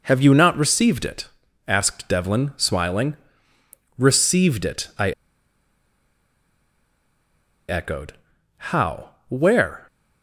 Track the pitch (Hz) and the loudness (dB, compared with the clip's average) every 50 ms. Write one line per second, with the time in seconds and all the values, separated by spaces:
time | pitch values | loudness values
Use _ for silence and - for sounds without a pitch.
0 | _ - 135 131 135 143 135 147 170 175 - 147 147 - - - 233 240 175 - | _ 0 0 4 6 6 6 6 6 4 2 0 -2 -2 0 2 2 2 2 0
1 | - - - - - - _ _ _ _ _ _ _ - 98 98 - - - - | -6 -8 -10 -12 -16 -18 _ _ _ _ _ _ _ -2 -2 0 0 -2 -6 -6
2 | - _ 95 90 87 92 104 120 139 143 - - - - 107 90 85 87 90 104 | -4 _ -2 -2 0 -2 -2 -2 -2 -4 -6 -6 -4 -2 -2 -2 -2 -2 -2 -2
3 | 127 151 147 _ _ _ _ _ _ _ _ _ _ _ - _ _ _ _ - | -2 -4 -6 _ _ _ _ _ _ _ _ _ _ _ -20 _ _ _ _ 2
4 | 127 135 127 - - - - 180 185 175 131 101 82 80 - - - - _ - | 2 4 4 4 0 0 2 2 2 2 0 0 -4 -6 -6 -8 -12 -12 _ -4
5 | 104 98 - _ _ _ _ _ _ _ _ _ _ _ _ _ _ _ _ _ | -2 -2 -2 _ _ _ _ _ _ _ _ _ _ _ _ _ _ _ _ _
6 | _ _ _ _ _ _ _ _ _ _ _ _ _ _ _ _ _ _ _ _ | _ _ _ _ _ _ _ _ _ _ _ _ _ _ _ _ _ _ _ _
7 | _ _ _ _ _ _ _ _ _ _ _ _ _ - 90 85 - - 80 69 | _ _ _ _ _ _ _ _ _ _ _ _ _ -8 -6 -6 -6 -6 -8 -8
8 | 73 - - _ _ _ _ _ _ _ _ _ - - - 160 107 82 - - | -10 -14 -18 _ _ _ _ _ _ _ _ _ -10 -6 -2 -2 -2 -2 -6 -10
9 | - - _ _ _ _ - 131 151 190 240 226 107 78 - - - _ _ _ | -16 -20 _ _ _ _ -4 0 2 2 2 2 0 -2 -6 -16 -20 _ _ _
10 | _ _ _ _ | _ _ _ _